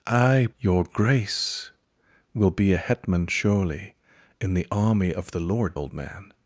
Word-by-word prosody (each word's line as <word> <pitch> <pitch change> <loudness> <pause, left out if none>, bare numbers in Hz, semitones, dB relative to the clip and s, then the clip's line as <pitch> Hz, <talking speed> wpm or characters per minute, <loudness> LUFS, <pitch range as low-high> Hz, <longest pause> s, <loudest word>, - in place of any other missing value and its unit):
"Aye, 125 +1 +4
your 90 -3 +2
grace 110 +1 0 0.6
will 100 -3 +3
be 100 -2 +2
a 90 - +3
hetman 90 -5 -1
surely 95 -6 -1 0.5
in 95 - -2
the 90 -1 -1
army 105 -4 +2
of - - -8
the 90 - -4
Lord 95 +2 -2
Old 70 -1 -8
man. - - -12
100 Hz, 150 wpm, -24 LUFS, 90-110 Hz, 0.6 s, Aye